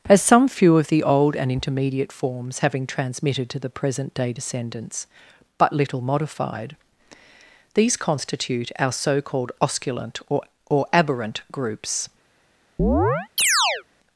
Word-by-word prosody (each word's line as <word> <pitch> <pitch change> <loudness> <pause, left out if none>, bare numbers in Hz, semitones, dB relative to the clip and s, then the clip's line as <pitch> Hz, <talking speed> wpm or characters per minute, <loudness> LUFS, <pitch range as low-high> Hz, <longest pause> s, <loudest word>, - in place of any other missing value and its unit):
As 200 -2 +9
some 240 +3 +8
few 180 -10 +6
of 155 -3 +3
the 155 0 +2
old 145 +1 +4
and 130 - -2
intermediate 135 +1 -2
forms 125 -1 -6
having 135 -3 -1
transmitted 130 -1 -3
to 140 - -7
the 130 - -7
present 135 +1 -5
day 125 -2 -3
descendants 120 -3 -7 0.5
but - - +4
little 140 -3 -1
modified, 145 +4 -4 1.0
these 235 +3 +4
constitute 130 - -3
our 135 -2 +1
so 140 +4 0
called 130 -4 -5
osculant 125 -5 -3
or 145 -1 0 0.3
or 145 -2 +2
aberrant 140 -10 +2
groups. 115 -6 -4
135 Hz, 125 wpm, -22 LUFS, 125-150 Hz, 1.0 s, As